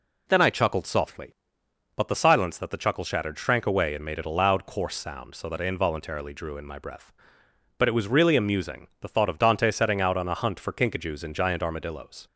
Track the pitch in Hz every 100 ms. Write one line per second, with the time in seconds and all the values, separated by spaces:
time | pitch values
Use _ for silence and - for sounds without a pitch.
0 | _ _ _ 185 151 - 117 95 - 104
1 | 76 - 65 _ _ _ _ _ _ -
2 | 104 101 160 143 87 - 90 95 107 -
3 | 90 82 78 78 - 120 - 98 78 76
4 | 78 76 78 82 98 95 - - 87 -
5 | - 69 60 - 82 80 90 92 92 80
6 | 78 76 71 71 78 71 73 71 - -
7 | - _ _ _ _ _ _ _ 117 117
8 | 101 135 170 143 104 101 78 62 - _
9 | - 113 101 - 113 107 113 101 107 101
10 | 92 92 90 85 117 92 - - 120 85
11 | 80 73 78 85 92 87 85 82 85 76
12 | - - -